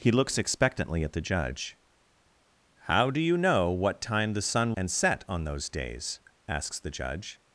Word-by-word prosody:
He 120 - +5
looks 130 +3 +3
expectantly 80 0 +1
at 75 0 -5
the 80 - -3
judge. 80 -7 -3 1.1
"How 120 +3 +4
do 145 - -1
you 170 +2 +3
know 135 - +4
what 90 +1 0
time 110 -1 0
the 105 - -2
sun 115 +3 +2
and 95 -4 -3
set - - +3
on 85 -2 -4
those 75 -1 -4
days?" 65 - -6 0.3
asks - - -3
the - - -8
judge. - - -7
100 Hz, 175 wpm, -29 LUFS, 80-115 Hz, 1.1 s, He